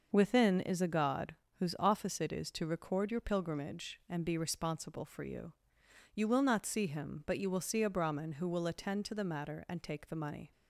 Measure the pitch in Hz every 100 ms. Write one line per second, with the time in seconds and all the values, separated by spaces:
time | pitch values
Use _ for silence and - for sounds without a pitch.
0 | _ 202 196 254 220 185 - 175 180 156
1 | 143 135 - 160 _ _ 175 - 185 214
2 | 190 - 156 - 156 - 160 165 - 190
3 | 202 233 - 202 170 151 143 170 - -
4 | - 175 170 165 160 - 165 160 - 135
5 | 147 - 139 123 170 - _ _ _ -
6 | - - 214 247 277 214 - 220 190 147
7 | - 151 - 185 196 185 - 220 214 190
8 | 160 147 160 143 180 175 170 165 - 202
9 | 202 214 196 151 147 151 - 175 - 151
10 | - 160 147 - 165 _